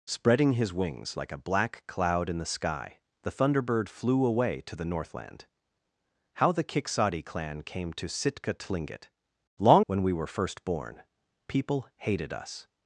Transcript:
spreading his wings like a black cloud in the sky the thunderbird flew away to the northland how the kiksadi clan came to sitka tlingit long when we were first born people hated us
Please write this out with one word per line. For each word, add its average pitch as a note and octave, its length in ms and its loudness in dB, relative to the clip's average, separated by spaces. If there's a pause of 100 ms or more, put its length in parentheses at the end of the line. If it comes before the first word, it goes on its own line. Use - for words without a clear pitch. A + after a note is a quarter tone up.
spreading C3 480 4
his A2+ 200 0
wings D#2 420 -4
like C#2+ 160 -6
a D#2 60 -10
black F#2+ 500 -2
cloud F2 420 0
in E2+ 100 -2
the E2 60 -4
sky D2 520 -6 (240)
the G#2+ 100 -4
thunderbird B2 560 2
flew C3 380 0
away A2+ 400 0
to - 100 -10
the E2 100 -6
northland D#2+ 600 -6 (880)
how D3+ 160 4
the F3 120 -2
kiksadi G2+ 600 0
clan D2+ 380 -6
came F2 320 -6
to - 140 -8
sitka - 480 -4
tlingit - 540 -6 (500)
long C#3+ 280 10
when G2 180 0
we F#2 100 4
were D#2 140 -2
first - 360 -4
born C2 380 -4 (460)
people C#3 400 -2 (100)
hated D#2+ 340 -2
us - 360 -12 (180)